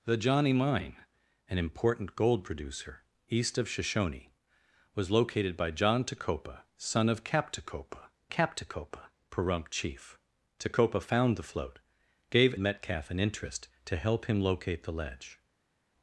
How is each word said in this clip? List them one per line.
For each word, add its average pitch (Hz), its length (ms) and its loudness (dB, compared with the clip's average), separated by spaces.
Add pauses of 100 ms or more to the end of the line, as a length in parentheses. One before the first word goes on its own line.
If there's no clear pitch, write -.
The 117 120 2
Johnnie 135 340 4
Mine, 127 440 0 (520)
an 92 120 0
important 98 560 0
gold 110 280 2
producer, - 600 -10 (260)
east 117 300 -2
of 117 100 -4
Shoshone, 87 600 -4 (640)
was 95 160 -2
located 107 440 2
by 85 140 -2
John 104 340 2
Tecopa, - 600 -4 (120)
son - 320 0
of 113 160 0
Cap - 300 0
Tecopa - 560 -12 (200)
Cap - 280 0
Tecopa, - 520 -12 (220)
Pahrump 87 380 0
Chief. - 500 -8 (400)
Tecopa 110 420 2
found 120 360 2
the - 60 -10
float; 69 360 -8 (520)
gave 127 280 6
Metcalf 95 520 -2
an 87 80 -2
interest - 500 -4 (160)
to 92 120 -2
help 110 280 0
him 104 160 2
locate 92 440 0
the 85 60 -6
ledge. - 480 -8 (640)